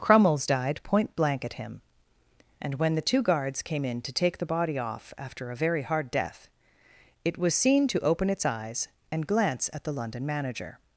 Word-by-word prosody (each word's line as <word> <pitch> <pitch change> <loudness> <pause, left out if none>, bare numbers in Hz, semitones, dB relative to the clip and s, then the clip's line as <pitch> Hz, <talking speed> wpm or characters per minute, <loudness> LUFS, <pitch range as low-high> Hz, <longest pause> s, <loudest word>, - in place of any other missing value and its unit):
Crummles 185 -10 +7
died 140 +1 0
point 210 +1 +1
blank 145 -5 +1
at 120 - -6
him; - - -11 0.8
and 140 -2 -4
when 160 +2 +2
the 155 - 0
two 260 +9 +3
guards 140 - +1
came 150 -4 -3
in 120 -2 -3
to 135 - -6
take 175 +6 +1
the 175 - -4
body 165 -3 -1
off 115 -3 -6
after 130 -2 -9
a 125 - -7
very 160 +2 +1
hard 155 -2 -2
death, - - -3 0.8
it 170 - 0
was 175 -2 +2
seen 275 +2 +5
to 190 -8 0
open 165 +6 +2
its 195 - -1
eyes 110 +1 -2 0.2
and 160 -1 -3
glance 200 - +2
at 150 - -9
the 155 - -3
London 120 -1 -6
manager. 145 -5 -5
150 Hz, 195 wpm, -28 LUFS, 130-175 Hz, 0.8 s, Crummles